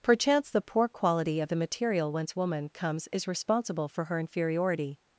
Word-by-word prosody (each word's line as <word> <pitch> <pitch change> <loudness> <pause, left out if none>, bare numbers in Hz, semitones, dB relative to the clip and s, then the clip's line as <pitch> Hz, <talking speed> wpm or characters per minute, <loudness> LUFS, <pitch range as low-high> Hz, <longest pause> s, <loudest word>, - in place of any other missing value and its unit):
Perchance 280 +4 +5
the 210 - +2
poor 225 +4 +2
quality 165 -7 +1
of 155 -1 -2
the 170 - 0
material 165 -1 0
whence 160 +1 -4
woman 160 -5 -2
comes 160 -1 -4
is 190 -1 -3
responsible 185 -4 -1
for 170 +3 -4
her 170 0 -2
inferiority. 165 -3 -1
170 Hz, 175 wpm, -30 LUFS, 160-195 Hz, -, Perchance